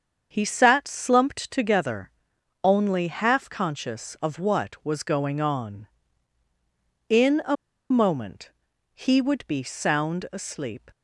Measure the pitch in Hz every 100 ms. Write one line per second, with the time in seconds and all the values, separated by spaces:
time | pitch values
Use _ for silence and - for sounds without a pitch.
0 | _ _ _ - 208 - 247 277 - -
1 | - 247 269 - - - 214 196 139 107
2 | 90 _ _ _ _ _ 185 202 208 185
3 | 175 - 220 262 - - 180 147 131 110
4 | - - 156 147 190 190 98 - 147 151
5 | - 147 143 143 151 139 110 101 104 _
6 | _ _ _ _ _ _ _ _ _ _
7 | _ 226 262 302 - 285 _ _ _ 254
8 | 202 143 101 - - _ _ _ _ _
9 | - 262 262 285 - 143 127 - 175 151
10 | 156 175 185 190 - - 135 104 - _